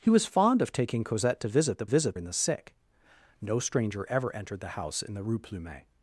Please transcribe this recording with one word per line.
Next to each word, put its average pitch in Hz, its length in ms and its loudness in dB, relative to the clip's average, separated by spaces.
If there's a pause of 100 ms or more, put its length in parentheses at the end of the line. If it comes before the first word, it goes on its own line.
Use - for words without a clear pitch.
He - 80 4
was 220 160 8
fond 220 380 4
of - 80 -2
taking 120 320 0
Cosette 120 380 0
to 120 60 -4
visit 117 300 2
the 113 80 -6
visit 127 300 2
and 87 100 -8
the 90 80 -10
sick. - 400 -4 (680)
No 107 180 -2
stranger 104 500 -2
ever 127 240 -2
entered 101 280 -10
the 92 80 -8
house 82 340 -6
in 104 100 -10
the 98 120 -8
Rue 113 140 -2
Plumet. 82 500 -12 (140)